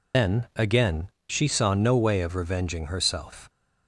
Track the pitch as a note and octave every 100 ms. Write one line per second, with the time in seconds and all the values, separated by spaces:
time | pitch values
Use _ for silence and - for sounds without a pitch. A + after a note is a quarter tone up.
0 | _ C3 G2 A2 A#2+ - A2 A#2+ A2+ D#2
1 | F2+ _ - - D3 - A2 G2 A2+ B2+
2 | A2 G2+ E2+ F2+ E2+ F#2 F2+ E2+ D2+ F2+
3 | - E2 - - - _ _ _